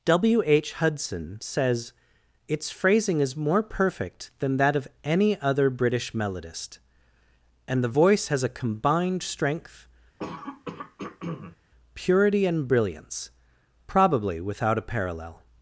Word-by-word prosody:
W 220 +7 +5
H 150 0 +4
Hudson 125 - -3
says: 120 -4 -1 0.6
"Its 155 0 -3
phrasing 195 -3 +3
is 140 0 0
more 155 +8 +1
perfect 190 - -3
than 135 -2 -1
that 140 +1 +4
of 140 -2 -2 0.2
any 195 +7 +2
other 140 -1 +2
British 125 -1 -1
melodist, 90 -7 -6 0.9
and 130 -1 0
the 120 +4 -2
voice 195 +7 +5
has 140 -3 -1
a 125 - +1
combined 145 +10 -1
strength, 145 - -4 2.1
purity 200 +1 +3
and 160 -7 -1
brilliance, 100 - -1 0.6
probably 130 - +3
without 105 +4 -1
a - - -3
parallel." 85 - -7
140 Hz, 115 wpm, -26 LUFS, 115-170 Hz, 2.1 s, W